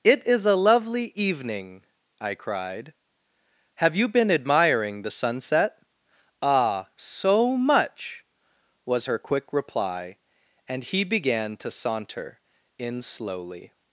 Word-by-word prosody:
"It 285 - +6
is 245 -4 +3
a 205 - +6
lovely 230 +4 +3
evening," 115 - -4 0.3
I - - -4
cried. 95 0 -8 0.8
"Have 165 0 +2
you 230 +5 +3
been 230 -3 +3
admiring 140 - +3
the 110 - -6
sunset?" 125 +1 0 0.6
"Ah, 125 -9 +2
so 225 +6 +2
much!" 295 - +1 0.6
was 125 -1 +1
her 120 -4 -1
quick 140 0 -4
reply, 90 -10 -4 0.5
and 130 -1 -6
he 190 +8 0
began 125 - -1
to - - -8
saunter 110 -2 -3 0.4
in 120 0 -7
slowly. 90 -7 -5
135 Hz, 115 wpm, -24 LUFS, -, 0.8 s, It